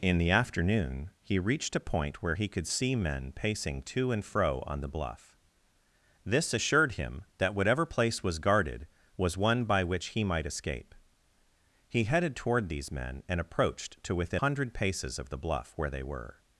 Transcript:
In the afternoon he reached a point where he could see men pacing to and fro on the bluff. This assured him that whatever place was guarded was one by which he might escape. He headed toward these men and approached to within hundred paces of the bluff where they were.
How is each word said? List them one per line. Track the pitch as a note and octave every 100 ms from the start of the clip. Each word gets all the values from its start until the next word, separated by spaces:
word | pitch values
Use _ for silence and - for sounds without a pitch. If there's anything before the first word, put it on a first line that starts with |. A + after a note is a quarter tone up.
In | F#2 F2
the | E2+
afternoon | G2+ B2 - F2 A2 C#2+ C2 D#2+ _
he | - F#2+
reached | F#2 D3+ -
a | - -
point | F2+ D2 -
where | F2
he | E2+ G#2
could | G2 D#2
see | - B2+ B2+
men | E2+ C2+ C2
pacing | - G#2+ G#2+ - C2+
to | - B2+ B2+
and | A2
fro | - G#2 E2+ C2 -
on | C#2+
the | C#2
bluff. | D#2 C2 A1+ - _ _ _ _ _ _ _ _ _
This | - B2 -
assured | A2+ - C#3+ D3+
him | F#2 B1+ B1+ - _
that | F#2
whatever | G2+ G2 C3 E3
place | - A#2 -
was | F#2+ D#2+
guarded | G2 G#2 D2+ A#1 - _ _ -
was | F2+ F#2+
one | G#2+ A#2+ A2+
by | G2
which | F2 F2+ -
he | A2+
might | G#2 E2 D2+
escape. | - - B1 - - _ _ _ _ _ _ _ _ _
He | A#2+
headed | A2 E3 F3
toward | A#2+ A#2+ A#2+ F#2
these | D2 C#2
men | C#2 B1 C2 -
and | F2+
approached | E2+ - G#2+ - - -
to | - F2
within | E2+ F2+
hundred | C#3 C#3+ B2+
paces | - G2 - C2+ -
of | B1+
the | C#2+
bluff | D#2+ C#2+ - -
where | D2+
they | C2+
were. | C2+ C2+ A1+ - _